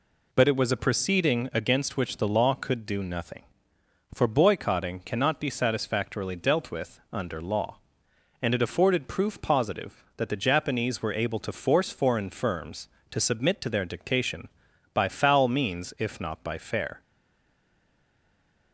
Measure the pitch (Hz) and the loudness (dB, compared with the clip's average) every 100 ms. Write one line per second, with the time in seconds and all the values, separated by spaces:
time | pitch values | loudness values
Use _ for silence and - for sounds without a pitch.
0 | _ _ _ - 131 135 123 127 - 120 | _ _ _ 4 4 4 2 2 0 0
1 | - 196 160 120 127 117 110 131 143 - | 2 2 2 0 0 -2 2 0 0 -4
2 | 127 - 104 107 123 131 - 120 104 101 | -4 -2 0 4 2 0 -4 -4 -2 -4
3 | 92 87 - - - _ _ _ _ _ | -2 -6 -8 -14 -18 _ _ _ _ _
4 | _ - 120 113 185 202 - 101 90 90 | _ 0 2 6 6 4 0 0 -2 -6
5 | - 117 143 151 - - 120 110 - 104 | -6 0 0 0 -6 0 0 0 -2 -4
6 | 95 - 95 87 135 156 - 85 85 - | -2 -4 -4 -2 0 0 -2 -8 -8 -12
7 | _ 107 90 80 87 107 - - _ _ | _ -6 -6 -6 -2 -2 -4 -12 _ _
8 | _ _ _ _ 120 120 120 - 190 180 | _ _ _ _ 0 2 0 2 2 2
9 | 135 - 208 - - 143 107 82 - - | -2 -2 -2 -4 0 2 2 -6 -10 -16
10 | _ - 113 101 123 147 - 123 120 120 | _ -8 -4 0 2 2 2 0 -2 -2
11 | 110 87 117 110 - - - 160 185 - | -2 -2 -2 -2 -6 -4 2 2 2 0
12 | 131 117 95 - 120 85 76 - - _ | 0 0 -4 -2 -2 -2 -6 -14 -16 _
13 | _ - - 113 139 202 120 110 90 90 | _ -4 -2 0 0 -2 -2 -2 -2 -8
14 | - 127 - 85 - _ _ _ _ 110 | -2 0 0 -8 -14 _ _ _ _ 0
15 | 98 - 143 143 127 131 120 107 110 - | 0 2 4 6 4 2 -2 -4 -8 -6
16 | 107 - 82 80 - - - 110 80 - | -6 -4 -6 -6 -6 -8 -4 -4 -4 -8
17 | _ _ _ _ _ _ _ _ _ _ | _ _ _ _ _ _ _ _ _ _
18 | _ _ _ _ _ _ _ | _ _ _ _ _ _ _